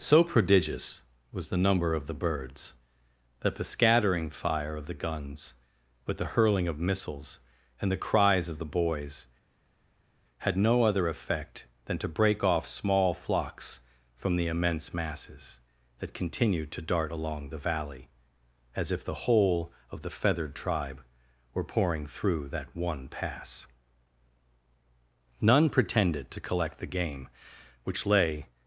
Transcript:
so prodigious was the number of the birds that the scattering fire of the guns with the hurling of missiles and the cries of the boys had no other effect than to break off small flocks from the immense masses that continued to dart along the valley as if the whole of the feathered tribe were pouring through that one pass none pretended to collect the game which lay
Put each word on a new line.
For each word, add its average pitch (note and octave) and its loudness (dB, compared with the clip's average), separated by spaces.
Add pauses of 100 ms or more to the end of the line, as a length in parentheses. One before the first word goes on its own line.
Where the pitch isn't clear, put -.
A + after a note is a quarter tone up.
so D#3+ 6
prodigious F2+ 2 (280)
was F2+ -6
the F2+ 2
number F2+ 4
of D2 -2
the D#2+ -6
birds C#2 -4 (680)
that G2 0
the G2 -4
scattering G2 4
fire D#2 -2
of D2+ -8
the E2+ -4
guns D2+ -6 (540)
with F#2+ -2
the F2+ -4
hurling G#2 4
of D2+ -2
missiles E2 -4 (400)
and G2 0
the F#2 -2
cries G2 4
of D#2 -6
the D#2+ -6
boys D2+ -2 (1120)
had F2+ 0
no A2+ 4
other F#2+ 2
effect - -6 (200)
than F2+ -4
to F2 -2
break G#2 2
off F2 2
small G2 2
flocks - -4 (340)
from F2+ 0
the E2+ 0
immense E2+ -2
masses D#2+ -8 (400)
that F#2 -8
continued E2+ 0
to - -8
dart D#2+ 0
along D#2 -4
the D#2 -10
valley D2+ -4 (680)
as E2 -4
if F2+ -4
the - -6
whole F#2+ 4 (200)
of D#2+ -10
the E2+ -8
feathered D#2+ -2
tribe D2 -4 (520)
were F2+ -2
pouring E2 0
through D#2 -2
that D2+ -8
one D#2 -4
pass - -8 (1700)
none C3 6
pretended F#2 0
to - -10
collect F2 -2
the - -8
game D2 -4 (560)
which - -4
lay E2 2 (180)